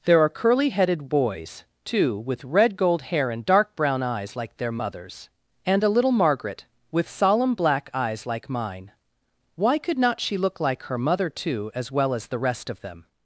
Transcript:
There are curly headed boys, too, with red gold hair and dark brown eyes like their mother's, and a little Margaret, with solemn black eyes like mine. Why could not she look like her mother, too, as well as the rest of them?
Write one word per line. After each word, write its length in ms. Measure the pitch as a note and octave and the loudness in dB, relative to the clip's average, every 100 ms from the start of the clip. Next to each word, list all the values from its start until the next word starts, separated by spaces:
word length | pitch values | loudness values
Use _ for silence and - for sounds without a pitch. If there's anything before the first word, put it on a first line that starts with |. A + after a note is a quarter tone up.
There 140 | - E3+ | 6 6
are 80 | D#3 | 6
curly 400 | - A#3 B3+ C#4+ | 2 2 4 2
headed 400 | F#3 F3+ E3+ C3+ | 2 0 0 0
boys, 540 | D3 A#2+ F2 D#2+ - _ _ | 2 2 -2 -12 -16 _ _
too, 320 | - A3+ D3 G#2 | -4 0 0 0
with 260 | A#2 B2 | -4 -6
red 320 | B2+ E3+ A3+ | 0 2 2
gold 280 | F#3+ F#3 E3+ | 2 2 2
hair 260 | - E3 B2+ | -2 -2 0
and 160 | A2+ | -2
dark 300 | A2+ F#3+ G#3+ | 4 4 4
brown 260 | - D3 C3 | -2 0 0
eyes 340 | B2+ A2+ G2+ | -2 -4 -6
like 220 | B2 A#2 _ | -8 -8 _
their 140 | A#2+ | -4
mother's, 580 | A#2 G#2+ F#2 F2+ - - _ _ _ | -4 -6 -8 -16 -18 -20 _ _ _
and 200 | - G3 | 0 2
a 60 | G#3 | 4
little 220 | A3 C4 | 2 2
Margaret, 540 | A#3+ E3 C3+ G#2 F#2+ - _ _ | 4 4 2 -4 -10 -16 _ _
with 160 | E3 E3 | -4 -4
solemn 460 | - G3 A3 B3+ | 0 2 4 2
black 360 | A#3 E3 C#3 - | 2 2 0 -2
eyes 320 | C3 A#2+ A2 | -4 -2 -4
like 240 | B2 A#2 - | -6 -6 -4
mine. 420 | B2+ A2 F#2 F#2+ _ _ _ _ _ _ | -6 -4 -8 -16 _ _ _ _ _ _
Why 220 | - G#3+ D4+ | -2 0 0
could 220 | - C4 | -2 0
not 200 | B3 - | 0 0
she 180 | - G3 | -4 -2
look 220 | F#3 - | -2 0
like 240 | D3+ C3 | -2 -2
her 140 | - B2 | -4 -2
mother, 320 | C3 F3+ F3 | 0 0 -2
too, 420 | - E3+ A#2 G#2+ | -4 -4 -4 -4
as 160 | B2+ A#2+ | -6 -4
well 240 | C3+ C3+ | 0 0
as 120 | A#2+ - | -2 -4
the 120 | A#2+ | -2
rest 300 | B2+ A#2+ - | -2 -2 -8
of 120 | G#2+ | -10
them? 240 | G2 E2+ - _ | -12 -14 -20 _